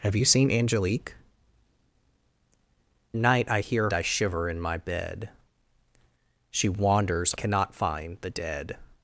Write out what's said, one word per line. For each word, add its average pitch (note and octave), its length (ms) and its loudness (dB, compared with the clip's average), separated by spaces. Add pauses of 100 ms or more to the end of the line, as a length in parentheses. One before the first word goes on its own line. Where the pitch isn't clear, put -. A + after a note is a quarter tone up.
Have G2+ 140 0
you A2+ 100 2
seen C3+ 260 4
Angelique.. A2+ 600 0 (2000)
Night A#2+ 340 4
I G#2+ 100 2
hear G#2+ 320 0
I E2+ 80 0
shiver E2+ 480 -2
in E2 100 -4
my E2 180 -4
bed; E2+ 520 -6 (1200)
She - 160 -2
wanders G2 680 2
cannot G2+ 400 0
find D#2+ 480 -4
the F#2+ 80 -6
dead. D2 480 -6 (280)